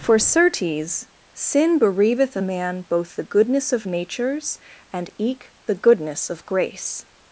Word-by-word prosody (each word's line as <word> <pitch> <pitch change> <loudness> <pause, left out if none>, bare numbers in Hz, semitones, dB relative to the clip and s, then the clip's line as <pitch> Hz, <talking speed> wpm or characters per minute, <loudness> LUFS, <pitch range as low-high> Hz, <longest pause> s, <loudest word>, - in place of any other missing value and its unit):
For 225 -1 +5
certes, 180 - +2 0.2
sin 320 +3 +2
bereaveth 235 +4 +3
a 195 - -2
man 185 -1 -3
both 170 -1 -3
the - - -5
goodness 255 +6 +1
of 225 -4 0
natures, 240 - -3 0.4
and 175 -1 -6
eke 245 +4 -5
the 210 - 0
goodness 175 -7 +2
of 170 -2 -9
grace. 190 -2 -3
205 Hz, 140 wpm, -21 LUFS, 180-255 Hz, 0.4 s, For